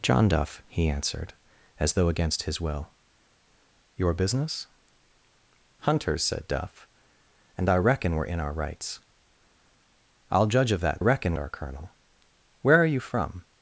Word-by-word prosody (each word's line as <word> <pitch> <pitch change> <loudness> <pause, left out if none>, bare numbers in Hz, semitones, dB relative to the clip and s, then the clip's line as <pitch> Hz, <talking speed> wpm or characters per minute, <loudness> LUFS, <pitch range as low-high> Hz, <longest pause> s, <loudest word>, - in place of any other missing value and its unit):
"John 60 +1 +5
Duff," - - -1
he 85 -2 0
answered, 70 -1 -3 0.5
as - - +2
though 90 -2 +3
against 80 -2 0
his 75 - -4
will. 75 -3 -5 1.1
"Your 90 -2 +1
business?" 130 - -1 1.1
"Hunters," - - +1
said - - -1
Duff; - - -6 0.7
"and 95 - 0
I 90 - +5
reckon 90 -4 +3
we're 80 - -1
in 85 -1 -5
our 75 -2 -4
rights." 80 +1 -6 1.3
"I'll 110 - +4
judge 125 +2 +3
of 100 -4 +1
that," 80 -4 -1
reckon 115 -9 +2
our 75 -1 -7
Colonel. 70 +7 -11 0.7
"Where 155 +5 +8
are 170 - +6
you 145 -5 +1
from?" 110 -8 -5
90 Hz, 140 wpm, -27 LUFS, 80-115 Hz, 1.3 s, Where